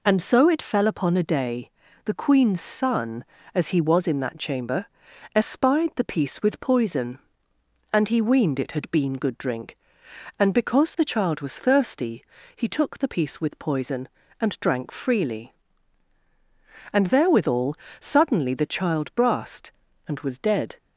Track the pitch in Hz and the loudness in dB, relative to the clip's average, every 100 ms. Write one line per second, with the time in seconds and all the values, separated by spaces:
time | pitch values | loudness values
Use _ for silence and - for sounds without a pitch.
0 | 208 190 - 247 320 320 - 208 208 - | 4 2 4 4 4 2 -2 0 0 0
1 | 175 180 165 151 127 120 117 _ _ _ | 0 0 0 -2 -2 -6 -10 _ _ _
2 | - 190 - 277 240 185 - - 262 190 | -8 -4 2 4 4 0 -4 -4 -2 -2
3 | 113 117 - _ - - 165 180 151 175 | -4 -8 -12 _ -6 -4 0 0 2 2
4 | 180 143 131 - - 135 120 139 - _ | 2 -2 -4 -8 -6 -6 -2 -4 -6 _
5 | - - - 214 220 - 262 294 330 - | -20 -20 -2 -2 -2 0 2 2 0 -2
6 | - - 143 - - - - 254 220 139 | -4 -2 -2 0 -2 -2 0 2 2 -2
7 | 120 131 _ _ _ _ _ _ _ 208 | -4 -8 _ _ _ _ _ _ _ 0
8 | 208 233 220 262 185 135 123 156 - 160 | 2 0 4 4 4 0 -2 -6 -2 0
9 | 139 131 135 120 131 113 - - _ _ | 0 -2 -4 -2 -6 -6 -8 -18 _ _
10 | - - - _ 196 196 - 254 320 - | -20 -20 -20 _ 2 2 2 2 2 0
11 | 311 226 185 151 139 - - 277 247 - | -2 0 0 -2 -6 -2 2 2 2 -4
12 | 117 113 _ - - _ - - - - | -6 -8 _ -20 -20 _ -4 -2 -2 -2
13 | 269 - 147 - 156 - - 135 127 127 | -4 -2 -4 -2 -6 -4 -4 -4 -2 -6
14 | 131 _ _ _ 214 - 196 127 - - | -6 _ _ _ -4 0 0 0 -4 -8
15 | - 233 143 110 117 _ _ _ _ _ | -2 0 0 -4 -12 _ _ _ _ _
16 | _ _ _ _ _ _ _ - - - | _ _ _ _ _ _ _ -20 -2 0
17 | 185 262 359 277 156 123 127 - - - | 4 4 4 4 2 0 -2 -6 -16 -14
18 | - 285 320 202 127 127 151 - 185 160 | 0 2 4 2 0 -2 -2 -2 -2 -2
19 | 151 - 247 135 110 - - _ _ _ | -2 0 0 0 -6 -14 -16 _ _ _
20 | - 143 139 127 214 196 117 - _ | -8 -6 -6 -2 0 0 -2 -10 _